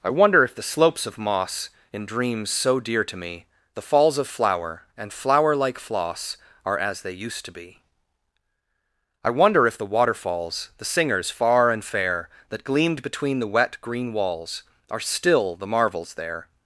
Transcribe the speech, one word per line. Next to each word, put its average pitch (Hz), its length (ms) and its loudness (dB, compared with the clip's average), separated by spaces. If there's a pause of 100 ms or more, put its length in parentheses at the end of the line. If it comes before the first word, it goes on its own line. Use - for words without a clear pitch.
I 92 60 0
wonder 180 340 6
if 123 120 -2
the 107 80 -10
slopes - 420 2
of 110 140 -10
moss, 101 500 -2 (240)
In 104 140 -8
dreams 113 420 -4
so 131 300 0
dear 113 240 -2
to - 140 -8
me 87 280 -12 (300)
The - 80 -10
falls 147 340 4
of 139 100 -2
flower, 87 560 -2 (140)
and 107 160 -12
flower 147 420 4
like 135 220 -2
floss 85 600 -6 (280)
Are 95 140 -2
as 98 240 -4
they 95 80 -8
used 98 340 -10
to 92 60 -12
be! 87 300 -18 (1400)
I - 60 0
wonder 151 380 4
if 113 100 -2
the 110 80 -6
waterfalls, 98 840 -2 (100)
The - 60 -14
singers 139 440 -2
far 120 400 4
and 110 160 -2
fair, 90 440 -4 (200)
That 110 140 -10
gleamed 151 400 0
between 139 360 -4
the 117 80 -2
wet, 113 340 2
green 120 300 -6
walls, 90 520 -4 (260)
Are 113 100 -4
still 110 560 2
the 98 120 -10
marvels 104 480 0
there! 82 320 -8 (180)